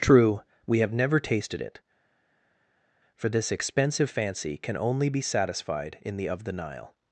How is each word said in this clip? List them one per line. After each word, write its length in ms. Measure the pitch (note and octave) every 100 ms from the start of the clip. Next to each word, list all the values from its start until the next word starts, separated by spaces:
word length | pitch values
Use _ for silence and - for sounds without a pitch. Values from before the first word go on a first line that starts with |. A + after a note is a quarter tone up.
True, 400 | - C3 A2 G#2 - _
we 140 | - A2+
have 120 | G#2+
never 280 | A#2 C3 D3+
tasted 420 | - A2 - E2+
it, 180 | A1+ - _ _ _ _ _ _ _ _ _ _ _ _ _ _
for 120 | A2+
this 220 | A2+ -
expensive 580 | G2 - - C#3 C#3+ C#3+
fancy 520 | - G#2 F#2+ D#2 D2
can 180 | - G2
only 320 | A#2 C3 C#3+
be 140 | C#3
satisfied 760 | C3+ A2 F#2 F2 - D2+ D2+ -
in 160 | G#2 G2
the 100 | F2+
of 160 | F2+
the 80 | G#2+
Nile. 420 | F#2 D#2 C2 A1+ _ _